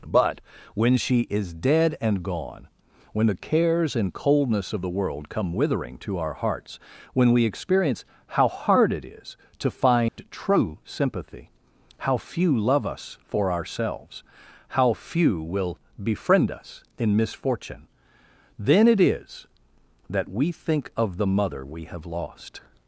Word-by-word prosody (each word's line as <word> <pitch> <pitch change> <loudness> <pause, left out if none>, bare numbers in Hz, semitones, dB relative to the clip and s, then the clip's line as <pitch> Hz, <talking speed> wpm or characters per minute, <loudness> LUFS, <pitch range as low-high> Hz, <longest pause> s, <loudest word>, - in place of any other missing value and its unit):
But - - +3 0.3
when 120 +4 +4
she 125 -1 +2
is 100 -4 -3
dead 155 - +2
and 105 -5 0
gone, 85 -4 -7 0.4
when 110 +1 +2
the 105 - +1
cares 165 - +1
and 100 -7 0
coldness 135 -9 +1
of 105 -4 -4
the 90 - -3
world 90 -5 -4
come 95 -6 -3
withering 65 -6 -1
to 95 -4 -5
our 80 -3 -3
hearts, - - -4 0.4
when 125 -2 +6
we 120 -1 +5
experience 165 - 0 0.2
how - - +4
hard - - +3
it - - -5
is - - -15 0.2
to - - 0
find 120 -3 +1
true 75 - +1
sympathy, - - -5 0.5
how - - +1
few 170 -6 0
love 130 +7 +2
us - - -7
for 100 -3 -1
ourselves, 85 -1 -5 0.4
how 125 -3 +3
few 130 - 0
will 90 +1 -3 0.2
befriend - - +3
us - - -13 0.2
in 105 -3 +2
misfortune, 110 0 -2 0.7
then 205 - +6
it 230 -4 +5
is - - +1 0.6
that - - -2
we 130 - 0
think 155 -3 -2
of 105 -6 -1
the 105 - +1
mother 95 -7 0
we 80 +4 -10
have 80 0 -11
lost. 85 0 -9
110 Hz, 145 wpm, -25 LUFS, 90-135 Hz, 0.7 s, when